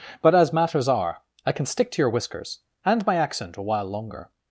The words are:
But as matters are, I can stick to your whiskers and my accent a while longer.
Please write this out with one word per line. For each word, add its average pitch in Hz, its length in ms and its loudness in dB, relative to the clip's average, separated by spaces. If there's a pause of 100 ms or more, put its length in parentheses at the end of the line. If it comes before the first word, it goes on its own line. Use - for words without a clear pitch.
(200)
But 160 140 6
as 170 160 6
matters 160 360 0
are, 98 320 0 (260)
I 131 60 2
can - 140 -2
stick - 260 -2
to - 100 -2
your 131 80 4
whiskers - 500 -6 (240)
and 208 220 0
my 202 100 2
accent 139 420 -4
a 101 40 -8
while 104 240 -2
longer. 101 460 -8 (200)